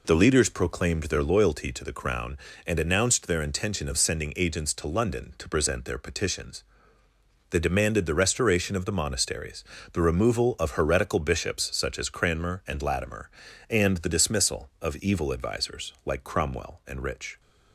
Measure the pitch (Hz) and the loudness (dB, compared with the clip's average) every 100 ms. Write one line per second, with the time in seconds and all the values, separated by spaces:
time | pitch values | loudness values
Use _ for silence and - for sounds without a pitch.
0 | - 82 110 131 113 - 85 - 87 82 | 4 6 8 8 4 2 -2 0 0 0
1 | 76 76 71 98 98 73 67 64 - 62 | 0 0 2 4 4 2 -8 -8 -10 -6
2 | - 60 58 71 - - - 80 80 95 | -6 -4 -6 -10 -14 -12 -4 -2 2 2
3 | 123 - - 85 73 - 107 98 71 67 | 4 2 0 -2 0 -2 -4 -4 -4 0
4 | - 80 76 - 87 82 73 - 78 92 | 0 0 -4 -2 -2 0 -4 -4 -2 -2
5 | 110 64 60 - - 78 71 65 - 60 | -2 -4 -10 -16 -4 -2 0 -2 -6 -10
6 | - - 98 - 62 - _ _ _ _ | -8 -4 -4 -4 -10 -16 _ _ _ _
7 | _ _ _ _ _ 87 82 92 107 110 | _ _ _ _ _ 0 2 4 4 2
8 | 80 78 95 - 120 90 - 98 92 98 | 2 2 2 2 2 2 0 -4 -2 -2
9 | 73 67 - - - - - - - 87 | -2 -2 -4 -4 -10 -16 -18 -20 -8 2
10 | 85 85 113 113 120 - 80 - 78 87 | 4 6 4 4 2 2 -2 2 4 4
11 | 101 101 76 82 - - - - 67 - | 4 0 2 0 -2 -4 -4 -2 -4 -4
12 | - - 90 80 87 90 - 73 73 65 | -6 -2 -2 0 -4 -6 -8 -4 -2 -2
13 | 60 57 - - - - - 113 101 92 | -6 -12 -16 -20 -20 -20 -2 2 4 2
14 | 82 85 - 107 - - - _ 80 71 | 0 2 2 2 0 -2 -12 _ -6 -2
15 | 98 95 71 64 57 50 - - - - | 0 0 0 -2 -6 -6 -6 -8 -12 -8
16 | - 69 - 90 73 60 - - - 67 | -4 -4 -2 -2 -2 -4 -10 -16 -12 -6
17 | 65 62 - - _ _ _ | -6 -6 -12 -14 _ _ _